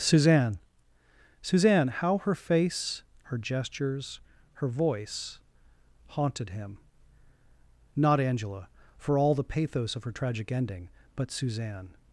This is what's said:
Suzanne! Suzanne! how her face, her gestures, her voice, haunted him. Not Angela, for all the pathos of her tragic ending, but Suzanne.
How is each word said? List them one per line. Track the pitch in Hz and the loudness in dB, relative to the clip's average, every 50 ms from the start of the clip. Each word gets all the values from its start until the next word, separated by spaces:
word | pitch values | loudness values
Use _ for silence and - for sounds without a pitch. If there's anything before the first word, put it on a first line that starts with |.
Suzanne! | - - 165 156 143 165 160 147 123 113 101 - - _ _ _ _ _ _ _ _ _ _ _ _ _ _ _ | 4 6 4 6 8 8 6 6 4 2 -2 -6 -10 _ _ _ _ _ _ _ _ _ _ _ _ _ _ _
Suzanne! | - - 185 180 180 220 202 180 139 | -2 2 2 6 6 6 6 6 4
how | 127 113 - - 175 196 | 2 -2 -2 0 0 0
her | 196 - 208 180 | 0 0 -2 -4
face, | - - - 170 165 175 175 - - - - - - - _ _ - _ | -4 0 2 2 2 2 2 -2 -6 -8 -8 -10 -10 -14 _ _ -20 _
her | - 123 | -8 -8
gestures, | 117 107 - 131 131 123 - - - 143 135 135 139 135 - - - - _ _ _ _ _ _ | -8 -6 -4 -4 -4 -4 -6 -6 -4 -4 -4 -4 -6 -8 -12 -16 -18 -20 _ _ _ _ _ _
her | - 151 | -4 -4
voice, | 127 117 135 165 160 123 104 104 - - - - - - - _ _ _ _ _ - _ _ _ _ _ _ _ | -4 0 0 0 0 0 -2 -8 -10 -10 -10 -10 -12 -14 -18 _ _ _ _ _ -20 _ _ _ _ _ _ _
haunted | - - 151 147 143 - - 120 92 | -10 -4 -2 -2 -2 -2 -4 -8 -8
him. | 90 110 104 101 98 - _ _ _ _ - - _ - - - _ _ _ - - _ - _ _ _ - _ _ | -8 -10 -10 -10 -14 -16 _ _ _ _ -20 -20 _ -20 -20 -20 _ _ _ -20 -20 _ -20 _ _ _ -20 _ _
Not | 143 151 151 147 139 | 2 4 4 4 4
Angela, | 135 131 127 113 107 101 98 95 95 - _ - - - _ | 2 0 0 -2 -4 -6 -8 -10 -14 -16 _ -20 -20 -20 _
for | - - - 143 139 | -8 -2 0 2 4
all | 143 147 147 | 4 4 2
the | 139 131 | 2 -2
pathos | - - 156 160 143 - 135 117 110 - | -2 -2 -2 -2 -2 -2 -4 -4 -2 -6
of | 120 - | -8 -8
her | 123 | -8
tragic | 107 - 135 123 117 110 104 - | -6 -4 -4 -4 -4 -4 -6 -4
ending, | 123 127 127 101 98 90 87 92 - - - - _ | -4 -4 -4 -4 -6 -10 -14 -16 -20 -20 -20 -14 _
but | - 135 - | -6 -6 -6
Suzanne. | - - 143 123 107 113 113 110 101 95 95 90 - - _ _ | -4 -4 -4 -4 -4 -4 -6 -8 -8 -10 -14 -16 -18 -20 _ _